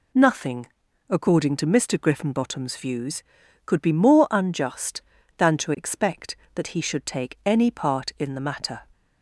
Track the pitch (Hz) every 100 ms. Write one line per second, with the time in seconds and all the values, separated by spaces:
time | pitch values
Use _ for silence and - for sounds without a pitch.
0 | _ 254 269 - 139 123 120 _ _ _
1 | _ 180 - 170 147 139 151 233 - 160
2 | 160 147 151 135 127 - 127 - 135 120
3 | 127 - _ _ _ _ - 160 170 156
4 | 233 302 302 208 185 165 131 - - -
5 | _ _ _ - 170 156 - 147 - -
6 | 202 - - - _ - 151 170 - 147
7 | - 135 127 - 202 226 240 - 151 135
8 | - _ 139 135 143 131 - 117 - _
9 | _ _